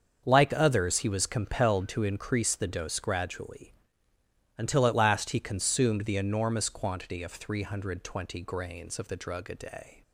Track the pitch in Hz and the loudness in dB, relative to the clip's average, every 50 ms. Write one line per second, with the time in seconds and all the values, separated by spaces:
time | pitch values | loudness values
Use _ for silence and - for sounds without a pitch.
0 | _ _ _ _ _ 127 123 135 143 - - - 156 151 127 104 87 90 - - | _ _ _ _ _ 6 8 8 8 6 4 4 4 6 6 4 2 2 0 0
1 | - 110 98 95 - - - 117 104 - - - 123 113 104 95 95 - - 120 | 0 0 0 0 -2 -2 -2 -4 -2 -2 2 4 4 4 4 2 0 -2 -2 -2
2 | 107 101 101 98 - - 135 120 107 - - - 107 90 87 90 82 76 - - | 0 0 -2 -4 -2 0 0 2 2 0 -2 -2 -4 -4 -2 -4 -6 -4 -6 -4
3 | - 110 98 87 90 92 - - - - - - - - _ _ _ _ _ _ | -2 -2 0 0 -2 -4 -6 -12 -12 -12 -12 -16 -18 -20 _ _ _ _ _ _
4 | _ _ _ _ _ _ _ _ _ _ _ - 113 - - 143 127 120 - 113 | _ _ _ _ _ _ _ _ _ _ _ -6 -4 2 4 4 4 6 6 6
5 | 110 107 104 - - - - 117 - - 104 95 - - - - 127 117 107 101 | 6 6 4 2 0 -4 -4 -4 -4 -4 -6 -2 -2 0 2 4 4 4 4 0
6 | 104 110 101 98 98 101 104 107 110 113 117 110 104 - - - - 98 92 90 | 0 0 -2 0 0 0 0 0 0 0 0 0 -2 -4 -4 -4 -6 -4 -4 -6
7 | - - 92 87 85 85 - - - - 107 104 98 90 98 101 101 98 87 90 | -8 -8 -8 -6 -6 -10 -10 -12 -8 -4 -4 -4 -4 -4 -6 -6 -4 -4 -6 -6
8 | - - - 101 87 - - 87 87 - - 90 90 87 85 87 85 85 - - | -8 -8 -8 -8 -8 -6 -8 -10 -8 -6 -6 -6 -6 -6 -10 -12 -10 -10 -8 -8
9 | - - 95 87 - 87 87 90 92 - 90 - - - - - - - - - | -6 -8 -8 -8 -6 -6 -6 -6 -6 -10 -12 -12 -10 -12 -12 -14 -14 -16 -20 -20
10 | _ _ | _ _